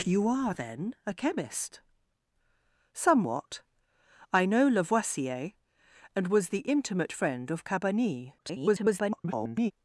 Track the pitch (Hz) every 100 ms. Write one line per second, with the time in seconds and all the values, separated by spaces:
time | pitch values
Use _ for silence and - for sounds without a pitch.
0 | 180 190 214 262 254 175 117 113 202 -
1 | - 180 277 330 135 - - - _ _
2 | _ _ _ _ _ _ _ _ _ -
3 | 359 285 151 127 - - _ _ _ _
4 | _ - - 185 185 226 277 214 170 226
5 | - - 131 127 156 _ _ _ _ -
6 | - - 180 208 180 196 220 294 - 185
7 | 156 - 170 123 127 170 - 190 196 208
8 | 247 127 127 _ - 151 170 208 208 196
9 | 208 220 170 113 113 117 233 _